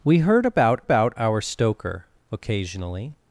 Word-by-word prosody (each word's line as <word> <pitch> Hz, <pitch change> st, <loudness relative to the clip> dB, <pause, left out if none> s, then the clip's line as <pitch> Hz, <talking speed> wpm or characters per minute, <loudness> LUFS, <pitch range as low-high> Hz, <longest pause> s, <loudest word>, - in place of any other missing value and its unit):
We 160 Hz, +2 st, +5 dB
heard 220 Hz, +9 st, +4 dB
about 125 Hz, -, +3 dB
about 110 Hz, +3 st, +2 dB
our 110 Hz, -2 st, 0 dB
stoker, 110 Hz, 0 st, -3 dB, 0.3 s
occasionally. 95 Hz, -, -7 dB
115 Hz, 125 wpm, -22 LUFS, 105-150 Hz, 0.3 s, We